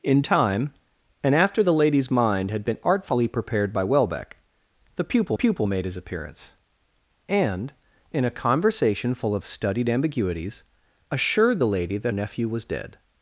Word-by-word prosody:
"In 140 0 +4
time, 135 0 +2 0.5
and 135 0 +4
after 195 +6 +4
the 175 -3 +4
lady's 145 -4 +3
mind 105 -6 +2
had 105 -1 -4
been 115 -1 -2
artfully 180 -11 +2
prepared 110 -4 -2
by 95 - 0
Welbeck, 95 - 0 0.6
the - - -1
pupil 225 -6 0
pupil 215 - +1
made 95 -2 -2
his 95 0 -6
appearance; 90 -4 -11 0.7
and, 135 - 0 0.4
in 140 -5 -1
a 120 - +1
conversation 125 - +1
full 110 -4 -3
of 100 - -7
studied 115 +4 -1
ambiguities, 115 - -2 0.5
assured 215 - +3
the 125 - +3
lady 100 -1 -1
that 120 +1 -2
nephew 105 +3 -3
was 115 0 -5
dead. - - -8
120 Hz, 155 wpm, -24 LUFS, 100-145 Hz, 0.7 s, In